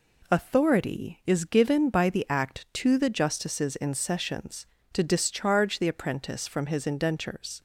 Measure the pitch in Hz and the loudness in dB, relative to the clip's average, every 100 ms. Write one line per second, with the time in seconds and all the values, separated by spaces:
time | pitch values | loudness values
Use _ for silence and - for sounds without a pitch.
0 | _ _ _ 233 - 254 320 226 - - | _ _ _ 0 2 2 4 4 2 -6
1 | - - - 180 165 220 233 294 294 185 | -8 -8 0 0 4 4 6 4 4 2
2 | 180 185 - 143 135 - - - 254 262 | 2 0 0 0 -2 -6 -14 -2 2 2
3 | 269 220 151 - 170 - 147 - 143 139 | 2 0 0 0 -6 -4 -4 -2 -4 -4
4 | - - - - - - - _ _ - | -2 -4 -4 -8 -8 -16 -18 _ _ -2
5 | 165 175 - - 202 202 208 - 170 - | 2 2 0 -2 2 2 2 0 -2 -2
6 | - 135 - 127 - 147 143 156 151 143 | -4 -4 -6 -8 -6 -6 -2 -2 -2 0
7 | 160 160 - - - - | -2 -2 -6 -10 -14 -14